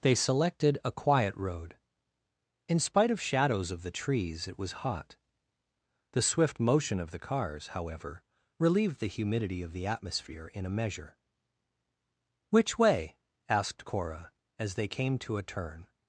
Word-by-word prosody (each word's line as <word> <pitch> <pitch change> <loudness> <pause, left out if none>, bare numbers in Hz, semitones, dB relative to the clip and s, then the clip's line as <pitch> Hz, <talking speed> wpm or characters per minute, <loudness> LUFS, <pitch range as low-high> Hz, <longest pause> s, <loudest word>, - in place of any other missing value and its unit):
They 130 -3 +6
selected 145 +3 +3
a - - -2
quiet 135 -9 +3
road. 90 -3 -7 0.9
In 170 0 +3
spite 205 +9 +5
of 220 - -1
shadows 125 - +2
of 90 -2 -7
the 90 -1 -7
trees 90 - -2
it 95 - -12
was 95 -2 -7
hot. - - -5 0.9
The - - +1
swift 160 -3 +4
motion 120 -3 +3
of 85 -2 -8
the 90 - -9
cars, 85 - -4
however, 85 -3 -8 0.4
relieved 170 - +3
the 110 - -2
humidity 105 -2 -2
of 85 -1 -10
the 90 +1 -6
atmosphere 90 -6 -5
in 100 -1 -9
a 95 - -5
measure. 105 -1 -4 1.3
"Which 225 +1 +5
way?" 210 - +4 0.3
asked - - 0
Cora 80 -1 -6 0.3
as 105 -4 -4
they 105 -2 -1
came 130 +5 -1
to 110 - -4
a 100 - -3
turn. 85 -3 -9
105 Hz, 155 wpm, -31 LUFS, 90-140 Hz, 1.3 s, They